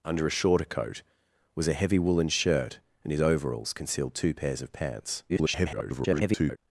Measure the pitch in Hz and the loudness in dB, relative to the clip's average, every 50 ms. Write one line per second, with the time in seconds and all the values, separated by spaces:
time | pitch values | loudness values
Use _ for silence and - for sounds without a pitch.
0 | _ 82 82 82 78 76 - - - 95 90 85 80 - - 67 57 53 - - | _ -4 -2 0 0 0 0 2 4 4 4 4 2 -2 -4 -4 -4 -4 -8 -14
1 | _ _ _ _ _ _ _ _ _ _ _ 80 80 82 76 73 98 90 98 92 | _ _ _ _ _ _ _ _ _ _ _ -2 0 0 2 0 2 2 4 4
2 | 85 90 90 85 82 78 - - - 90 80 67 64 - - - _ _ _ _ | 4 4 4 4 2 2 0 0 2 2 2 2 0 -4 -10 -16 _ _ _ _
3 | _ 73 76 73 78 80 82 76 71 65 60 57 55 - - - 78 71 - - | _ -4 0 2 4 4 2 2 0 -4 -4 -4 -6 -8 -8 -6 -6 -6 -4 -4
4 | 69 64 - - - 85 73 - 76 71 65 62 65 - - - 80 69 58 52 | -4 -4 -4 -2 -2 -2 -2 -2 -4 -4 -4 -4 -8 -12 -8 -6 -6 -6 -6 -8
5 | _ - - - _ _ 87 - 78 76 - - 90 78 - - - 50 - 64 | _ -10 -10 -10 _ _ 0 2 2 0 2 0 0 -2 0 -6 -6 -6 -4 -2
6 | 65 98 87 76 80 95 104 - 80 71 - - _ _ | 0 2 2 2 2 0 2 2 0 0 -2 -6 _ _